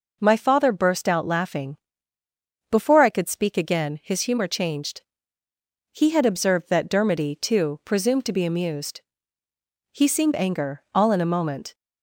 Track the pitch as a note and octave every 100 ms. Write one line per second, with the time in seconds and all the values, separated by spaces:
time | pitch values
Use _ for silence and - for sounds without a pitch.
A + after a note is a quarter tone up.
0 | _ _ G#3 A3 - C#4 C#4 F#3+ F3+ F#3
1 | - E3+ D#3+ E3+ F#3 D3 C3+ D3 _ _
2 | _ _ _ _ _ _ _ A3 - D4+
3 | B3 - F3 - G#3 - D#3+ E3+ D3+ D3+
4 | - F#3+ - A#3+ F3+ - F3 D3 D3 -
5 | _ _ _ _ _ _ _ _ _ -
6 | D4+ D#4+ B3 F3+ G3 F3+ - E3+ E3+ F#3+
7 | G#3+ D#3+ D3 D3 - A3 D3+ D3 - G3+
8 | G#3 C4+ A#3 F#3 E3+ E3+ F3 D3 D3 -
9 | _ _ _ _ _ _ _ _ _ -
10 | C#4+ - D#4 - F#3 F3 C#3+ D3 _ F#3+
11 | A3 F#3+ E3+ F3 D#3+ C3+ - _ _ _